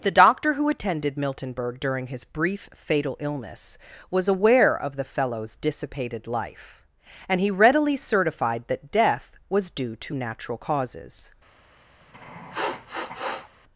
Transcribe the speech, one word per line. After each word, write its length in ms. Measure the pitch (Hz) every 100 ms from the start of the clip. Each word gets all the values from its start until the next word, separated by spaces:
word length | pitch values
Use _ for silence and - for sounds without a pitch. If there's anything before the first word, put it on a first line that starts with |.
The 100 | 202
doctor 440 | 175 190 254 302
who 160 | 277 294
attended 460 | 294 208 160 147
Miltenberg 680 | 139 139 135 131 123 123 123
during 260 | 139 131 127
his 160 | -
brief 460 | - 151 170 196 -
fatal 440 | - - 151 143 -
illness 580 | 147 147 101 - - - - - -
was 200 | 185 180
aware 500 | 190 214 254 175 117
of 160 | 143
the 80 | 135
fellow's 540 | 131 - 131 113 110 -
dissipated 680 | 151 - - 143 120 113
life, 600 | 110 117 90 - - - _ _ - - -
and 140 | 185
he 100 | 202
readily 460 | 185 220 294 294 277
certified 720 | - 202 165 - 120 117 -
that 240 | 127 143
death 420 | 208 214 120 - - _
was 200 | 196 185
due 280 | - 123 113
to 180 | -
natural 460 | 143 120 113 - 113
causes. 760 | - 147 127 - - - - _ _ _ _ _ _ _ - - - - - - - - - - 285 - - - - _ _